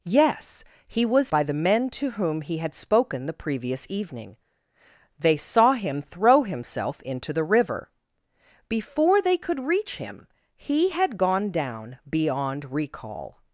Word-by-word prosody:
"Yes, 280 - +2 0.2
he 235 0 0
was 260 +3 +4
by 150 -2 +3
the 145 - -3
men 200 - +2
to 275 +1 -2
whom 170 -9 -3
he 160 +2 -5
had 160 -1 -5
spoken 210 - +1
the 160 0 -8
previous 130 -3 -4
evening. 135 - -8 0.8
They 160 -2 +3
saw 230 - +5
him 145 - -4
throw 235 - +5
himself 175 - 0
into 130 +3 -5
the 160 0 -1
river. 225 +7 +1 0.8
Before 305 - +2
they 365 -1 +2
could 340 -5 -4
reach 370 +9 -1
him - - -12 0.3
he 305 +6 +1
had 375 - -1
gone 190 +2 +1
down 130 -6 -6
beyond 140 -3 -2
recall." 140 -7 -7
185 Hz, 145 wpm, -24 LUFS, -, 0.8 s, saw